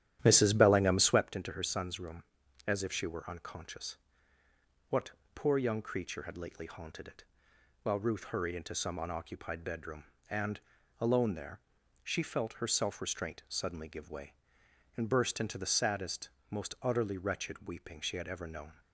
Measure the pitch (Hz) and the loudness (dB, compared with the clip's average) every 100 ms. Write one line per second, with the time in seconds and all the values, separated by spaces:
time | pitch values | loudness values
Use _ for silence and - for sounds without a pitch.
0 | _ _ 117 - 104 107 104 101 95 92 | _ _ 8 10 8 10 10 10 8 6
1 | - 113 - 101 92 95 90 101 92 90 | 6 4 4 -6 -6 -6 -4 -4 -4 -8
2 | 85 85 - _ _ _ - 101 98 - | -8 -10 -16 _ _ _ -2 0 -2 -2
3 | 90 80 85 87 - 95 95 - - - | -4 -4 -8 -10 -10 -12 -12 -12 -12 -14
4 | _ _ _ _ _ _ _ _ _ 131 | _ _ _ _ _ _ _ _ _ -2
5 | - - _ - 147 139 120 110 - 98 | -2 -18 _ -4 0 2 2 -2 -4 -6
6 | 87 - 85 85 85 - 82 - 80 - | -6 -8 -8 -8 -10 -8 -12 -10 -12 -12
7 | - - - _ _ _ _ _ 113 104 | -14 -16 -20 _ _ _ _ _ -2 0
8 | 113 107 - 107 87 87 82 85 92 85 | 0 -2 -4 -4 -2 -4 -6 -6 -4 -4
9 | 85 82 - 87 - 82 85 82 80 78 | -4 -4 -6 -10 -6 -6 -6 -6 -8 -12
10 | - _ - 104 104 104 _ _ _ _ | -14 _ -6 -4 -2 -4 _ _ _ _
11 | 117 123 117 82 73 - _ _ _ _ | 2 4 4 0 -8 -14 _ _ _ _
12 | - - 156 143 113 - 117 - 104 - | -4 -4 -2 -4 -4 -4 -2 0 0 -2
13 | 95 - 82 - - - 92 85 80 80 | -6 -4 -6 -8 -8 -6 -4 -6 -8 -10
14 | 78 76 - _ _ _ _ _ _ - | -10 -10 -12 _ _ _ _ _ _ -6
15 | 113 131 117 - 110 101 92 - 113 101 | 2 2 2 -2 -4 -4 -2 2 2 0
16 | 92 - - _ _ 107 - - 131 120 | -4 -8 -12 _ _ -6 -6 -4 0 0
17 | 107 95 95 90 - - - 87 - 78 | 0 -2 -2 -2 -6 -8 -10 -10 -12 -8
18 | - 90 87 90 82 80 76 - _ | -6 -4 -6 -6 -6 -8 -10 -16 _